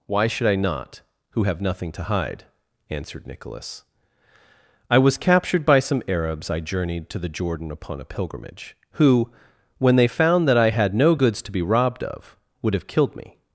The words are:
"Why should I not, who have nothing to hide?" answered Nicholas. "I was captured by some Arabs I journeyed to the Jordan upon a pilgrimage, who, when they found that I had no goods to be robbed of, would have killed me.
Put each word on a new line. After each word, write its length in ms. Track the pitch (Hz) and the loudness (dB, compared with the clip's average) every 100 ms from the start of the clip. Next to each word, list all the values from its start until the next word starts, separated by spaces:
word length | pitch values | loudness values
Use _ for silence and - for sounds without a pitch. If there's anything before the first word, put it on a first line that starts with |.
| - | -2
"Why 200 | 101 113 | 0 0
should 200 | - 113 | 2 0
I 80 | |
not, 460 | 98 95 71 58 - _ _ _ | 2 0 -2 -8 -18 _ _ _
who 120 | 117 | -2
have 180 | 101 85 | 0 0
nothing 300 | 98 90 87 | -2 -2 -6
to 100 | 85 | -6
hide?" 440 | 95 104 67 50 - _ _ _ _ | -4 -2 -2 -8 -16 _ _ _ _
answered 380 | 76 78 - 69 | -8 -8 -14 -14
Nicholas. 560 | 64 - 55 - - _ _ _ _ _ _ _ _ _ _ _ | -14 -12 -12 -14 -18 _ _ _ _ _ _ _ _ _ _ _
"I 80 | 123 | 4
was 200 | 135 - | 4 2
captured 480 | - 180 - 175 | 2 2 2 -2
by 140 | 151 139 | 4 2
some 240 | - 135 - | 2 -4 0
Arabs 420 | 87 80 78 - | -2 -2 -4 -4
I 100 | 82 | -6
journeyed 500 | 80 92 87 85 80 | -4 -4 -2 -4 -6
to 80 | 98 | -6
the 100 | 85 | -6
Jordan 420 | 78 87 82 78 | -4 -4 -4 -6
upon 300 | 73 - 71 | -10 -10 -10
a 40 | |
pilgrimage, 680 | 65 - 90 62 55 - - _ _ | -8 -6 -6 -8 -14 -16 -20 _ _
who, 380 | - 147 123 117 _ _ _ _ _ | 2 4 4 0 _ _ _ _ _
when 180 | 127 | 4
they 120 | 127 120 | 4 4
found 400 | - 165 180 156 | 2 2 4 4
that 100 | 120 | 4
I 140 | 113 | 4
had 240 | 113 98 | 2 0
no 220 | 104 151 | 2 2
goods 280 | 151 127 101 | 4 2 0
to 80 | - | -6
be 100 | 98 | -4
robbed 420 | 85 113 127 117 | 0 2 0 -2
of, 320 | - 50 - _ _ _ | -10 -10 -16 _ _ _
would 120 | 110 | -2
have 140 | 95 - | -2 -2
killed 280 | - 143 - | 0 0 -2
me. 220 | - _ _ | -18 _ _